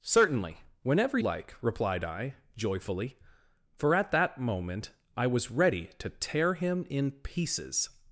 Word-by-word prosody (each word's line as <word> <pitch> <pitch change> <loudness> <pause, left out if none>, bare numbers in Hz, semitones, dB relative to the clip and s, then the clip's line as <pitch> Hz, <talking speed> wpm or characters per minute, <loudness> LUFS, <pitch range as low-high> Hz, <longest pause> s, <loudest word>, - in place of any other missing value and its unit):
"Certainly, 110 - +5 0.2
whenever - - +3
like," - - -2
replied 90 -2 0
I, 115 +12 -5 0.2
joyfully; 105 +2 -3 0.6
for 150 +3 +5
at 195 +1 +2
that 180 -6 +4
moment 105 -5 -4 0.3
I 125 - +1
was 125 0 +1
ready 120 - +3
to - - -6
tear 170 +5 +1
him 180 0 -1
in 140 0 0
pieces. 140 - -1
125 Hz, 135 wpm, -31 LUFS, -, 0.6 s, Certainly